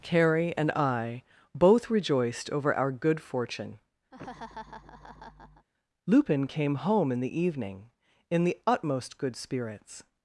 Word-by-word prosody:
Carrie 165 0 +3
and 155 +1 +1
I 125 -4 -2 0.3
both 205 +11 +6
rejoiced 145 - 0
over 145 0 0
our 135 +1 0
good 155 +5 0
fortune. 110 -6 -7 2.3
Lupin 180 - +4
came 145 +1 -2
home 165 +1 +1
in 120 - -2
the 130 +5 -4
evening 120 - -4 0.4
in 170 0 +2
the 175 - 0
utmost 150 - -1
good 135 -5 -5
spirits. 115 -7 -9
145 Hz, 115 wpm, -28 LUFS, 125-170 Hz, 2.3 s, both